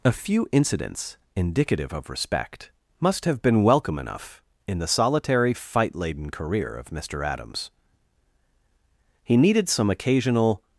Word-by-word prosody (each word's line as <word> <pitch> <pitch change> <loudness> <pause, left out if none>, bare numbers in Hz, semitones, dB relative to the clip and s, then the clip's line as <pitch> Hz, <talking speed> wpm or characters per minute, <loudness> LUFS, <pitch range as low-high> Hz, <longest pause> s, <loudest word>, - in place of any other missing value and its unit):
A 125 - +6
few 210 - -1
incidents 140 +1 0 0.2
indicative 85 - -1
of - - -9
respect - - -5 0.3
must 185 0 +1
have 150 -9 0
been 115 -5 +4
welcome 110 - +4
enough 60 - -12 0.2
in 100 -3 -4
the 85 -1 -5
solitary 125 - +3
fight 115 -3 -1
laden 80 -4 -6
career - - -4
of - - -13
Mister - - -8
Adams. - - -6 1.6
He 120 - +3
needed 200 - +5
some 110 -9 +2
occasional 115 -2 +2
120 Hz, 135 wpm, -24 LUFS, 90-140 Hz, 1.6 s, A